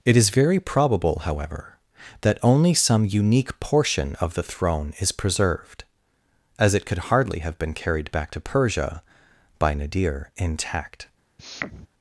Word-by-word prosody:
It 120 -1 +5
is 110 -4 +7
very 145 - +4
probable, 135 - +1
however, 75 -1 -7 0.4
that 105 -1 +2
only 145 +9 +6
some 115 -8 +5
unique 105 +5 +1
portion 120 - +1
of 85 -2 -3
the 85 - -3
throne 80 -4 -3
is 95 -1 +1
preserved, 95 -3 -2 0.7
as 105 -2 +4
it 100 - 0
could 90 - -5
hardly 120 -7 +2
have 80 0 -8
been 80 -1 -5
carried 80 -2 -4
back 80 -1 -5
to - - -10
Persia 130 -7 -1 0.6
by 75 -1 +1
Nadir 75 +1 -4
intact. 80 -6 -6
95 Hz, 140 wpm, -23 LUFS, 80-120 Hz, 0.7 s, is